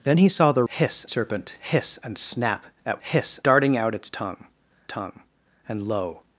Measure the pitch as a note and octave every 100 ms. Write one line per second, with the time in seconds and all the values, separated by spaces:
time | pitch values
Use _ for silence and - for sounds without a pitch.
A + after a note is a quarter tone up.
0 | C#3 E3 F#3+ - D3+ B2+ A#2+ - D3+ -
1 | - B2 A2 G#2 - - - D3+ - -
2 | A#2+ G2+ - - A#2+ G2+ - _ - G#2
3 | - D#3+ - - C#3+ C3+ C#3 B2+ A2+ G#2
4 | - - G2+ F2+ - _ _ _ - A2+
5 | F#2+ - _ _ _ _ - G#2+ G2+ G#2
6 | F2+ D#2+ _